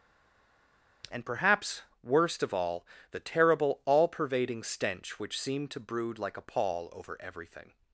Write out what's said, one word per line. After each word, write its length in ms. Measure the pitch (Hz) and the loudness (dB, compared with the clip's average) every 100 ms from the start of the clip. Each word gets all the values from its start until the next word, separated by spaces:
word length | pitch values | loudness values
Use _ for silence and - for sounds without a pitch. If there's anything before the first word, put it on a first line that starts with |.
| _ _ _ _ _ _ _ _ _ _ - | _ _ _ _ _ _ _ _ _ _ -12
And 140 | 120 | -10
perhaps, 580 | 117 117 185 208 - - - _ | -8 0 2 2 0 -10 -14 _
worst 400 | 117 147 170 - | 2 4 4 0
of 100 | 127 | -2
all, 320 | 95 87 85 _ - - | 0 0 -2 _ -20 -12
the 80 | 95 | -10
terrible, 600 | - 165 165 156 147 131 | -4 4 6 6 2 0
all 220 | - 143 170 | 4 6 6
pervading 560 | - 143 127 123 117 | 0 0 0 0 -4
stench 560 | - - 113 90 - - | -8 -2 -2 -2 -10 -8
which 200 | - - | -6 -6
seemed 320 | - 139 143 | -4 -4 -6
to 80 | 135 | -10
brood 400 | 104 117 117 110 | -6 -4 -4 -4
like 180 | 98 98 | -6 -6
a 40 | |
pall 480 | - 123 101 87 85 | -6 -2 0 -2 -6
over 240 | - 104 87 | -12 -12 -12
everything. 560 | 90 87 85 76 - _ _ | -10 -12 -14 -16 -20 _ _